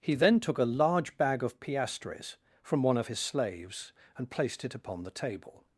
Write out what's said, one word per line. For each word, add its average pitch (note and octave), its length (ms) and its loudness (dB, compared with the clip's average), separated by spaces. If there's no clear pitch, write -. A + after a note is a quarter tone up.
He D3+ 140 0
then G3 240 6
took D3+ 180 -2
a B2+ 80 4
large D3+ 520 2
bag C3+ 260 2
of A#2+ 160 -4
piastres - 760 -6
from D3 200 0
one C3 140 4
of A#2 120 -2
his A2+ 120 -6
slaves, F#2+ 720 -4
and B2+ 140 -8
placed - 320 -2
it C3 120 -8
upon F#2 280 -10
the F#2 80 -10
table. - 540 -8